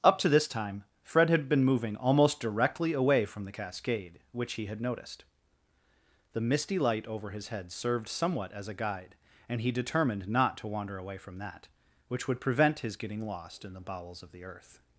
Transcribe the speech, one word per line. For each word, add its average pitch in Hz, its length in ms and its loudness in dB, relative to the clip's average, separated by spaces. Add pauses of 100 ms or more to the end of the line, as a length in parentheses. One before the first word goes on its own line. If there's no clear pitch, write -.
Up 156 140 8
to 180 120 2
this 151 180 6
time 101 360 -6 (200)
Fred 160 260 6
had 156 180 2
been 135 160 4
moving 117 320 2
almost 147 440 6
directly 123 520 0
away 135 340 4
from 101 200 -10
the 98 60 -10
cascade 95 680 -6 (140)
which 120 220 -4
he 110 120 -6
had 104 140 -8
noticed. - 460 -6 (1040)
The 117 80 -4
misty 147 400 0
light 113 260 0
over 107 260 -6
his 104 180 -10
head 95 200 -8
served 120 380 -2
somewhat 143 460 -4
as 101 160 -8
a 101 40 -8
guide, 95 420 -6 (340)
and 120 100 -2
he 120 120 0
determined 120 560 0
not 123 300 2
to 110 100 -10
wander 104 280 -6
away 95 220 -8
from 92 220 -14
that, 98 280 -12 (400)
which 127 220 -4
would 123 100 -2
prevent 147 400 2
his 107 160 -6
getting 107 300 -8
lost 87 400 -10
in 92 80 -12
the 95 80 -12
bowels 87 400 -10
of 90 100 -18
the 87 140 -16
earth. - 340 -18 (180)